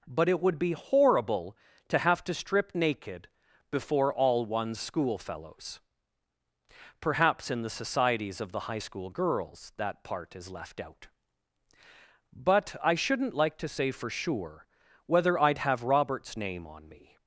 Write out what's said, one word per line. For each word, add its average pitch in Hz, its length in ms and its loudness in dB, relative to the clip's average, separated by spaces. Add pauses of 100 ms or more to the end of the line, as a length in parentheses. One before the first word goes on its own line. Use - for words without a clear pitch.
But 156 220 2
it 180 100 2
would 170 200 2
be 175 120 0
horrible 123 840 4 (340)
to 156 100 2
have 175 260 2
to 180 80 -4
strip - 400 -2
naked 143 540 -2 (420)
before 139 440 2
all 123 320 2
one's 113 340 -4
schoolfellows. 98 1000 -6 (1200)
Perhaps 156 520 2
in 120 100 -2
the 113 80 -4
societies 113 720 0
of 95 100 -6
the 104 100 -4
high 113 180 -6
school 95 320 -8
girls 117 720 -4
that 101 260 -6
part 90 320 -8
is 92 140 -14
left 87 300 -12
out. 78 280 -14 (1200)
But 185 520 2
I 165 100 4
shouldn't 254 400 -2
like 151 240 0
to 160 100 -6
say 135 240 -2
for 120 180 -8
sure 90 560 -6 (400)
whether 175 340 2
I'd 147 200 4
have 127 240 0
Robert's 135 520 0
name 92 300 -6
on 78 220 -18
me. 78 260 -20 (120)